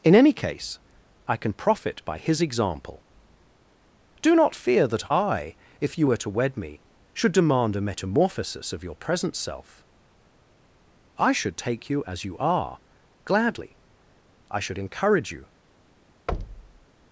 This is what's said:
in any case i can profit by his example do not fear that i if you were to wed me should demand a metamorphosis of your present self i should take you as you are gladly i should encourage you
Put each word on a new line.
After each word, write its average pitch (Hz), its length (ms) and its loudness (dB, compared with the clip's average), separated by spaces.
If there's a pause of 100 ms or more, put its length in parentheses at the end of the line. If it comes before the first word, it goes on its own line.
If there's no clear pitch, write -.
in 165 120 8
any 269 180 10
case - 460 -8 (480)
i 117 100 0
can 104 160 -4
profit - 520 -2
by 78 120 -4
his 156 240 -2
example 113 600 -4 (1160)
do 330 140 6
not 320 200 4
fear 135 320 2
that 113 260 -2
i 139 440 0 (260)
if 151 180 -4
you 151 80 4
were 120 180 2
to 113 60 -6
wed 123 280 -2
me 76 240 -10 (320)
should 196 200 0
demand 131 420 2
a 101 60 -2
metamorphosis 101 920 -2
of 87 100 -10
your 85 120 -10
present 175 400 -4
self - 480 -12 (1300)
i 240 160 2
should 104 240 -4
take - 320 -6
you 143 180 -2
as 90 180 -8
you 92 120 -8
are 131 420 -2 (460)
gladly 214 520 0 (760)
i 104 80 -2
should 92 180 -6
encourage 139 540 0
you 67 160 -14 (1700)